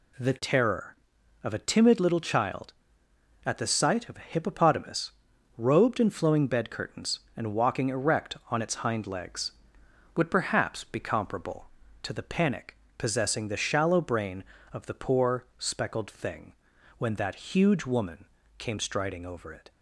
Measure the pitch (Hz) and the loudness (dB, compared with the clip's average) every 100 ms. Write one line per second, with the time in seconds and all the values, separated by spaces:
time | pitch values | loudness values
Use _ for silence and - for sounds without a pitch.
0 | _ - 123 131 - 135 117 90 - - | _ -4 -2 -2 0 2 2 0 -6 -20
1 | _ _ _ _ 117 104 - 220 233 233 | _ _ _ _ -6 -6 0 6 8 6
2 | 175 170 - 135 98 - - _ _ _ | 4 2 0 0 0 -6 -12 _ _ _
3 | _ _ _ _ 131 113 120 - 151 226 | _ _ _ _ -6 -4 -2 2 2 0
4 | - - - 165 185 - 165 - - - | -4 -16 -6 -4 -4 4 4 4 -4 -10
5 | - _ _ _ _ - 117 151 240 247 | -10 _ _ _ _ -2 4 6 6 4
6 | 220 - 160 151 135 123 107 - 95 - | 2 4 4 4 2 0 -2 -8 -8 -8
7 | - - _ - 113 104 120 - 135 131 | -8 -8 _ -8 -4 2 0 2 -2 0
8 | 139 139 - - - 117 110 - 120 113 | 0 0 -2 -16 -4 -4 -2 -4 -2 -2
9 | 101 92 87 - - - - - - _ | -4 -8 -8 -8 -8 -10 -20 -20 -20 _
10 | _ - - 190 156 208 101 - - 113 | _ -2 2 0 2 0 0 -6 -8 -8
11 | - 113 98 95 90 - - - - - | -2 -2 -2 -8 -8 -10 -14 -20 -20 -16
12 | - 113 - - 165 107 - _ _ - | -10 -10 -8 -2 -2 -2 -12 _ _ -6
13 | 123 117 101 - 107 104 - 147 165 180 | -2 0 0 -2 -4 -4 0 2 4 2
14 | 156 117 101 92 - - - 110 - - | 2 -2 -2 -8 -14 -20 -14 -14 -10 -8
15 | - 127 123 123 - _ - - 113 113 | 0 2 2 0 -6 _ -8 -4 -4 -4
16 | 104 - 98 - 87 _ _ _ - _ | -8 -8 -8 -8 -18 _ _ _ -20 _
17 | 120 107 101 - - 185 196 202 131 120 | -4 -2 -4 -4 -2 4 6 4 0 -2
18 | 95 82 - _ _ _ - 104 - 104 | -2 -8 -20 _ _ _ -6 -6 -4 -4
19 | 95 85 90 85 80 78 - _ | -4 -6 -10 -12 -14 -18 -20 _